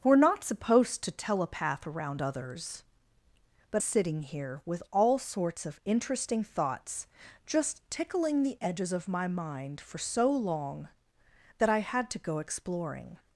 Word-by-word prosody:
We're 265 +1 +9
not 320 +8 +8
supposed 235 +1 +4
to 190 - -2
telepath 165 -7 -1
around 150 -3 -5
others, 135 +4 -6 0.9
but 215 -1 +2
Sitting 175 -9 +2
here 140 -1 -8
with 175 +1 -5
all 225 +7 +6
sorts 175 -8 -3
of 150 -1 -8
interesting 235 +1 +1
thoughts 210 - -3 0.4
just 305 -1 +1
tickling 320 -3 +1
the 270 -4 -1
edges 180 -2 -2
of 180 0 -3
my 180 -1 -1
mind 145 -5 -6
for - - -12
so 235 +7 +3
long 160 - -2 0.7
that 220 - +6
I 215 0 +5
had 250 +4 -1
to 220 - -4
go 160 -5 -3
exploring." 160 - -6
185 Hz, 145 wpm, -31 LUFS, 155-235 Hz, 0.9 s, We're